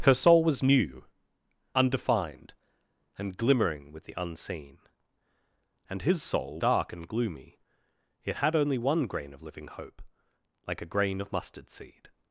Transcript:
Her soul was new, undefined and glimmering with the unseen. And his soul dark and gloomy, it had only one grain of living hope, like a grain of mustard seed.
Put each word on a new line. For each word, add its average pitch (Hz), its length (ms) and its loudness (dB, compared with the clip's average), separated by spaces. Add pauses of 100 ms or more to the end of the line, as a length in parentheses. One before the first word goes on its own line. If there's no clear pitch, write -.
Her 131 120 8
soul 170 280 6
was 156 200 0
new, 98 400 2 (720)
undefined 101 800 0 (640)
and 101 180 -6
glimmering 92 540 2
with 78 140 -14
the - 120 -14
unseen. 82 640 -8 (1080)
And 98 140 -4
his 90 220 0
soul 71 360 -4
dark 110 360 0
and 85 140 -10
gloomy, 101 520 -4 (680)
it 98 120 -4
had 151 180 0
only 147 240 0
one 135 280 0
grain 71 280 -8
of 71 80 -18
living 78 240 -12
hope, - 340 -14 (680)
like 90 140 -6
a 85 60 -8
grain 98 340 0
of 98 100 -8
mustard - 380 -6
seed. - 400 -16 (220)